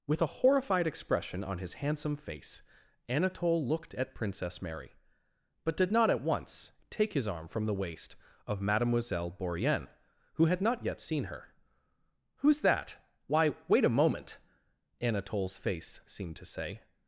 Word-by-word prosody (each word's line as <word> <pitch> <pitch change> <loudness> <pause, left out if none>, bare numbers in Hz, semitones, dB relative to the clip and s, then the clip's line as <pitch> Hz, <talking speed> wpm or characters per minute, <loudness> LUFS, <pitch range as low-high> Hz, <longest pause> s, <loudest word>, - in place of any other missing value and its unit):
With 150 +3 +1
a 165 - 0
horrified 255 -10 +5
expression 100 - -2
on 95 -2 -4
his 90 -2 -5
handsome 150 +1 -1
face, 110 - -9 0.4
Anatole 165 +3 +1
looked 160 +5 -2
at 130 - -4
Princess 95 -5 -3
Mary, 80 0 -8 0.7
but 160 0 -1
did 185 +1 +3
not 225 0 +6
at - - +2
once - - -1 0.2
take 215 -1 0
his 135 -7 0
arm 80 -5 -5
from 110 +5 -3
the 110 - +1
waist 95 -5 -5 0.3
of 105 -2 -3
Mademoiselle 105 -4 +1
Bourienne 90 -2 -1 0.5
who 165 - +6
had 180 +3 +2
not 230 +4 +1
yet - - -2
seen - - -1
her. - - -11 0.8
"Who's 295 +1 +5
that? - - +3 0.3
Why? 155 -1 +3
Wait - - +6
a - - +7
moment!" - - +2 0.6
Anatole's 100 -4 0
face 85 -3 -3
seemed 85 -4 -6
to - - -12
say. - - -4
120 Hz, 155 wpm, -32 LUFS, -, 0.8 s, a